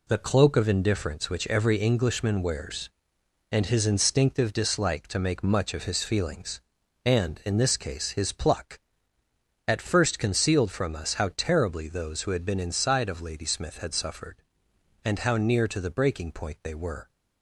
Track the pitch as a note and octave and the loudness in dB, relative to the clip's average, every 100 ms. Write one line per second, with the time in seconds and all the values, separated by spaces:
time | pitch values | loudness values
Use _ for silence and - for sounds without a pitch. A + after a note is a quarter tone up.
0 | _ A2+ - C3 C#3+ C3 G#2+ F#2+ F#2+ G2+ | _ -2 2 6 6 6 4 4 2 0
1 | E2+ D2+ - F2 - A2 A2 G#2+ A2 A#2+ | -2 -6 -6 -4 0 2 2 2 2 2
2 | B2 - A#2 G#2 F2 D2+ D#2+ - - _ | 2 0 0 0 0 -4 -8 -12 -12 _
3 | _ _ _ _ _ A2 F#2+ A#2+ G#2+ G2+ | _ _ _ _ _ 0 2 2 2 2
4 | - C3+ C3+ - A#2 A2+ G#2+ - G2 D2+ | 2 4 2 2 0 0 -2 0 0 -2
5 | - G2 F#2 F2 F#2+ G#2 F#2 E2+ - F2 | -4 -2 0 0 2 2 0 -4 -4 -4
6 | - G#2+ E2 D2 - - _ _ _ _ | -2 -2 -2 -6 -12 -12 _ _ _ _
7 | B2 B2 E2+ E2 G#2 G#2 B2+ - - C2 | 2 2 0 -6 -2 2 2 0 -4 -6
8 | - - F#2+ - D#3 - - - _ _ | -6 -4 -4 0 0 0 -4 -20 _ _
9 | _ _ _ _ _ _ - A2+ - F3+ | _ _ _ _ _ _ -2 -2 2 4
10 | D#3 - A2 F#2 - D#3 G#2+ - F2 D#2 | 4 2 -2 2 2 4 2 -2 -6 -4
11 | D#2 - G2+ - - F3 G#2+ E2 D#2 F2 | -6 -2 -2 -2 0 2 2 -2 -6 -6
12 | D#2 D#2+ - F2+ F2+ F#2+ F2 - - C3+ | -6 -6 -2 -2 0 -2 -2 -2 0 0
13 | G#2+ E2+ E2+ D#2 D#2 - D#2+ - F2 - | 0 -6 -8 -8 -6 -4 -6 -8 -6 -4
14 | D#2+ - - - _ _ _ _ _ _ | -6 -10 -14 -16 _ _ _ _ _ _
15 | A2 G#2 B2 A2+ G#2+ A#2+ A2+ G#2 F2+ E2+ | -4 0 0 2 2 2 0 -2 -4 0
16 | C#3 - E2 - D#2 D2+ E2 D#2 E2+ D#2 | 0 0 -8 -8 -10 -8 -10 -6 -6 -8
17 | - _ _ _ | -14 _ _ _